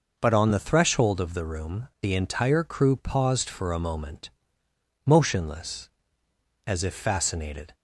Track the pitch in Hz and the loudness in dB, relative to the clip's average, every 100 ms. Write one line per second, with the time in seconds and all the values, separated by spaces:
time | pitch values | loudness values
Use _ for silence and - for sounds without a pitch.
0 | _ _ 120 107 110 101 - 156 170 - | _ _ 2 4 4 2 2 2 4 2
1 | 110 95 85 87 80 80 78 98 123 _ | 2 0 -4 -4 -6 -8 -6 -8 -10 _
2 | 101 92 92 - 127 156 165 - 135 131 | -2 0 -2 0 2 0 -2 2 2 2
3 | - 135 131 127 - - 92 85 85 80 | 0 0 2 0 -4 -6 -4 -2 -2 -4
4 | 76 76 - _ _ _ _ _ _ _ | -8 -12 -18 _ _ _ _ _ _ _
5 | - 160 139 95 80 76 - - - _ | 4 6 6 -2 -4 -8 -12 -14 -16 _
6 | _ _ _ _ _ _ - 90 92 - | _ _ _ _ _ _ -6 -4 -4 -4
7 | 113 95 - 82 76 73 76 _ | -4 -2 -2 -4 -8 -10 -14 _